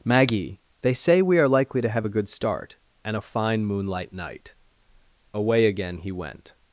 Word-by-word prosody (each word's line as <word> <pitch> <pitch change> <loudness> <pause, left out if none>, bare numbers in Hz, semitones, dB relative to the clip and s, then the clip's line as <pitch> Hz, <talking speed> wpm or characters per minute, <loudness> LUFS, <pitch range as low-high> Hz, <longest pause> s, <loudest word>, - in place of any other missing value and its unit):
"Maggie, 115 -7 +2 0.2
they 125 0 +2
say 170 +8 +5
we 185 -2 +4
are 150 - +6
likely 135 -1 +2
to 120 - 0
have 110 -1 -2
a 105 0 -5
good 105 -2 -1
start, - - -5 0.3
and 110 +1 -4
a - - -5
fine 110 -1 -2
moonlight 95 -3 -4
night." 85 -4 -12 0.8
Away 115 +2 +3
again 95 -4 -2
he 95 +4 -9
went. 90 -5 -11
110 Hz, 180 wpm, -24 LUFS, 95-125 Hz, 0.8 s, are